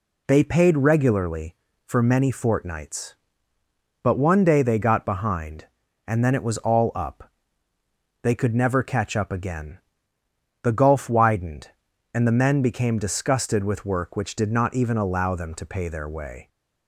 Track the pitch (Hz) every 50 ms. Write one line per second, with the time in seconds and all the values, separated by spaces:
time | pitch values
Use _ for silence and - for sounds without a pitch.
0 | _ _ _ _ _ - 139 143 147 - - 165 175 180 165 143 131 147 160 160
1 | 135 131 107 98 90 85 82 80 80 85 _ _ _ _ _ _ _ - - 123
2 | 117 120 127 131 139 139 113 - - 117 107 - - 90 82 76 76 - - -
3 | - - _ _ _ _ _ _ _ _ _ _ _ _ _ _ _ _ _ _
4 | - 123 113 117 135 160 185 202 196 170 151 143 131 120 113 110 101 113 110 107
5 | - - 101 90 110 110 95 82 80 78 78 78 - _ _ _ _ _ _ _
6 | _ - 110 117 120 127 135 127 90 117 107 - - 113 113 113 117 110 - 95
7 | 82 65 - _ - _ _ _ _ _ _ _ _ _ _ _ _ _ _ _
8 | _ _ _ _ - 117 120 - - 120 110 120 123 131 123 135 120 - - 120
9 | 104 - - 107 95 - 98 92 90 92 85 78 76 76 - - _ _ _ _
10 | _ _ _ _ _ _ _ _ _ _ _ _ - 123 113 104 135 139 143 131
11 | - - 117 113 113 113 110 92 87 82 76 65 - - _ _ _ _ _ _
12 | _ _ - 117 120 117 113 120 131 135 143 143 131 123 - - 123 117 117 107
13 | 107 98 - - - - 135 117 - - 117 107 98 104 101 - - 98 95 87
14 | 87 _ - 104 98 - - - 110 104 113 117 120 - - 127 127 117 117 110
15 | 104 92 92 90 92 92 92 85 87 80 80 - 90 - - 98 87 82 80 78
16 | 76 76 78 78 76 65 62 62 - _ _ _ _ _ _ _ _